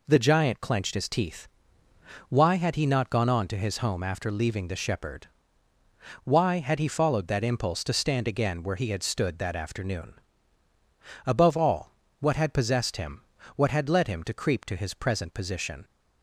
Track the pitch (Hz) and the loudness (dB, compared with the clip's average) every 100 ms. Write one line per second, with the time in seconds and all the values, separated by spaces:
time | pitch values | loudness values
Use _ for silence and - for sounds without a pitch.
0 | - 143 113 156 147 - - 110 - 104 | 6 6 6 4 4 -2 -2 -2 0 -4
1 | - - 87 - - _ _ _ _ _ | -2 -2 -4 -6 -20 _ _ _ _ _
2 | - - - 127 160 185 170 151 147 135 | -20 -20 0 4 6 6 0 2 2 2
3 | 127 120 120 123 95 104 104 - 117 90 | 2 2 4 2 0 -2 -4 -2 -2 -2
4 | 92 92 113 104 117 104 87 90 - 92 | -4 -4 -4 0 0 0 -6 -6 -4 -4
5 | 78 69 - _ _ _ _ _ _ _ | -6 -12 -18 _ _ _ _ _ _ _
6 | - - - 147 185 180 135 151 156 - | -20 -14 2 4 4 0 0 0 0 2
7 | 160 113 90 101 117 120 98 85 - 113 | 2 2 0 0 0 0 -2 -2 -2 -2
8 | - 131 113 107 104 85 87 95 123 98 | 0 0 -2 -2 -2 -2 -4 -4 -2 -2
9 | - - 95 82 90 85 80 - 95 90 | -4 -2 -2 -2 -4 -4 -8 -8 -6 -6
10 | - - _ _ _ _ _ _ _ _ | -8 -20 _ _ _ _ _ _ _ _
11 | - - - 117 170 160 156 82 - _ | -20 -8 -2 4 4 4 0 0 -6 _
12 | _ _ 147 143 156 - 113 127 - - | _ _ -2 0 0 0 0 0 -2 -6
13 | 78 71 _ _ - - 139 147 143 180 | -8 -10 _ _ -16 0 0 2 2 2
14 | 160 85 87 - - 123 - 98 98 - | 2 -2 -6 -4 0 -2 -2 -6 -6 -4
15 | 135 107 82 - 92 90 - 69 - _ | -2 -2 -4 -8 -6 -6 -6 -10 -18 _
16 | _ _ | _ _